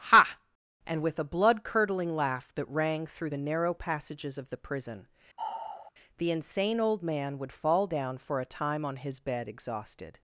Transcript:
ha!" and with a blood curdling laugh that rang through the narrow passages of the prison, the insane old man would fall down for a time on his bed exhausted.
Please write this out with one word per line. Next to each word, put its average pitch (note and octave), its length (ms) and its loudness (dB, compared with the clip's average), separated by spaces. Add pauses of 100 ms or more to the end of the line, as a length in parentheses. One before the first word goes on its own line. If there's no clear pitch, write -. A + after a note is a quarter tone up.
ha!" - 340 10 (440)
and D#3+ 200 -2
with D#3+ 160 0
a D#3+ 40 0
blood G3+ 400 4
curdling F#3+ 520 0
laugh C3+ 400 -2
that C#3 120 -4
rang D#3 380 0
through D#3 240 -6
the C#3+ 180 -4
narrow E3 280 0
passages D3+ 640 -6
of C3 120 -10
the - 80 -8
prison, A#2+ 520 -6 (1120)
the E3+ 120 0
insane G3 480 0
old A3 240 0
man C#3+ 340 -2
would C3 140 -8
fall E3+ 340 2
down C#3 320 -2
for C#3 220 -4
a B2+ 60 -2
time D3+ 400 -2
on C#3 100 -4
his C3 240 -8
bed A#2+ 300 -4
exhausted. G#2+ 720 -8 (160)